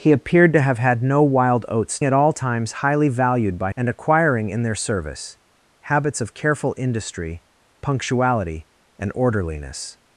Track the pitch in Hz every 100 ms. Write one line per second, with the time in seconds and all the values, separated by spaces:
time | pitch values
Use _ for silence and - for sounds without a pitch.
0 | 156 143 - 175 175 156 135 117 127 120
1 | 127 143 147 131 127 123 - 113 104 -
2 | 139 135 147 156 131 117 113 - 139 147
3 | 147 120 127 127 107 90 95 110 120 -
4 | - 160 165 120 107 107 117 104 - 101
5 | 76 64 - - _ _ _ _ - 147
6 | 147 - 113 - 151 147 139 - 131 113
7 | - - 82 85 _ _ _ _ - 131
8 | - 123 127 120 85 80 - _ _ -
9 | 98 - 127 107 85 76 69 - - -
10 | _